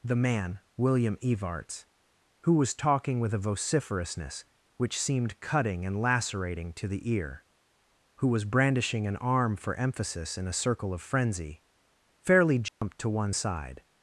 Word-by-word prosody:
The 125 0 0
man, 110 -7 0 0.2
William 120 -3 +3
Evarts, 100 - -4 0.6
who 170 - +5
was 140 -9 +4
talking 140 -3 +1
with 115 -1 0
a - - +1
vociferousness 95 - -2 0.3
which 125 -1 -1
seemed 120 -7 0
cutting 110 - 0
and 100 +2 -3
lacerating 95 -8 0
to 85 +5 -6
the 100 +4 -4
ear, 85 - -3 0.7
who 135 - +1
was 115 -4 +2
brandishing 125 -1 +3
an 100 -1 -2
arm 125 -3 +2
for 95 - -5
emphasis 110 -10 -3
in 95 - -5
a 90 - -5
circle 110 -3 0
of 90 -1 -7
frenzy, 90 - -1 0.6
fairly 180 -7 +7
jumped 105 -5 -5
to 115 - -1
one 105 -2 -1
side. 75 - -3
110 Hz, 150 wpm, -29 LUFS, 95-125 Hz, 0.7 s, fairly